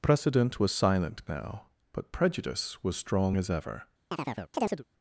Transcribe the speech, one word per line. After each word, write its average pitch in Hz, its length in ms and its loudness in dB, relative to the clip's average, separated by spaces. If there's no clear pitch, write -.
Precedent 131 580 4
was 101 140 4
silent 95 560 2
now 87 380 -8
but - 180 -8
prejudice - 720 -2
was 90 140 0
strong 95 400 2
as 95 160 0
ever. 73 380 -4